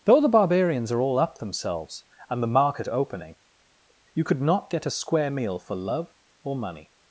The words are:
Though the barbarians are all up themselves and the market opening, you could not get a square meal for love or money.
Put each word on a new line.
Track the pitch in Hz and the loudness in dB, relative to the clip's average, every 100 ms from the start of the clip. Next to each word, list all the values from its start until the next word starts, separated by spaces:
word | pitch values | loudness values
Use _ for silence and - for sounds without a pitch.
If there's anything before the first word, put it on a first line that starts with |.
Though | - 269 | 8 6
the | 285 | 8
barbarians | 220 185 180 180 135 113 | 4 4 4 2 0 0
are | 120 | 0
all | 131 127 | 2 2
up | - - | 0 -4
themselves | 107 - 101 85 78 - _ _ - | -10 -6 -6 -6 -8 -16 _ _ -8
and | 123 | -4
the | 117 | 0
market | 123 143 - - | 2 2 -2 -4
opening, | 127 139 92 80 - _ _ _ _ _ _ _ | -4 -4 -6 -12 -18 _ _ _ _ _ _ _
you | - | -4
could | 156 139 | -2 0
not | 143 196 - | 2 0 -2
get | 160 | -6
a | 147 | -4
square | - - 160 147 | -8 -2 -2 0
meal | 139 110 90 | -2 -4 -6
for | - | -6
love | 98 95 135 170 _ _ _ | -6 -4 -6 -6 _ _ _
or | 139 | -8
money. | 139 101 80 - _ _ | -6 -8 -10 -18 _ _